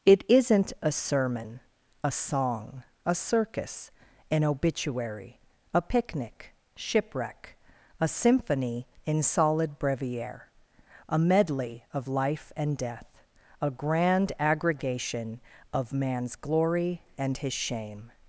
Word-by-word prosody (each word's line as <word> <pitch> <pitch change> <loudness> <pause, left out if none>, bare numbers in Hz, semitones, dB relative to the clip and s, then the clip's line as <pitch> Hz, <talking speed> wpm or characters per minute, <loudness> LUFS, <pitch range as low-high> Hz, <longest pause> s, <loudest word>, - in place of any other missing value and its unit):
It 195 -1 +9
isn't 235 -5 +6
a 155 - +2
sermon, 125 -5 -1 0.4
a 145 - +2
song, 130 -3 -2 0.2
a 175 - +3
circus, 225 +5 -2 0.4
an 155 0 +4
obituary, 130 - -2 0.3
a 175 - +5
picnic, 175 - -3 0.2
shipwreck, - - -2 0.4
a 160 - +3
symphony 135 - +2 0.2
in 155 0 +1
solid 155 0 +3
brevier, 130 -4 -3 0.7
a 155 - +2
medley 145 - +3
of 140 -2 -4
life 135 +3 -2
and 150 -2 -1
death, 120 -3 -8 0.4
a 145 -1 +1
grand 170 +8 +2
aggregation 130 -7 0 0.3
of 130 -1 -2
man's 130 -3 -2
glory 165 +3 0 0.2
and 135 -1 -1
his 135 -3 -4
shame. 110 -2 -4
145 Hz, 110 wpm, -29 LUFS, 125-165 Hz, 0.7 s, It